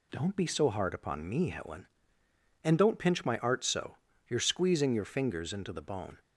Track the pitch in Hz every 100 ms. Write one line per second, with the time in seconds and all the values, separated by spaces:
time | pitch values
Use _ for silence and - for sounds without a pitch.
0 | _ - 165 202 170 - 143 107 92 -
1 | - 71 82 127 160 80 - 78 - _
2 | _ _ _ _ _ _ 160 160 214 208
3 | 180 175 139 113 120 127 - - - -
4 | _ _ _ 120 - - 185 165 143 113
5 | 95 139 131 82 85 101 92 82 73 98
6 | 80 80 _